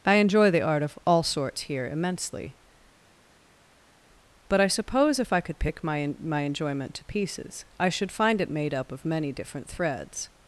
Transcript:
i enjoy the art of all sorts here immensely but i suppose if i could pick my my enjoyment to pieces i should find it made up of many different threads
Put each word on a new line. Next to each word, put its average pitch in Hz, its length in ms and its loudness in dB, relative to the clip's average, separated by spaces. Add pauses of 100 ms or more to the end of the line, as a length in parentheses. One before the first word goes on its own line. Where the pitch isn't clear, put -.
i 196 100 6
enjoy 208 340 6
the 165 120 4
art 147 200 2
of 147 240 -4
all 170 160 6
sorts - 400 -4
here 131 240 -6
immensely 170 680 -6 (1900)
but 196 140 4
i 196 80 4
suppose 262 500 2
if 240 140 0
i 180 80 2
could - 180 -10
pick - 240 -2
my 147 340 -2
my 147 260 -2
enjoyment 143 500 -4
to - 100 -14
pieces - 640 -6 (120)
i 185 120 2
should 190 240 -4
find 220 260 2
it 185 100 -2
made 147 240 -2
up 131 200 -4
of 131 100 -14
many 160 300 -2
different - 340 -10
threads - 600 -6 (180)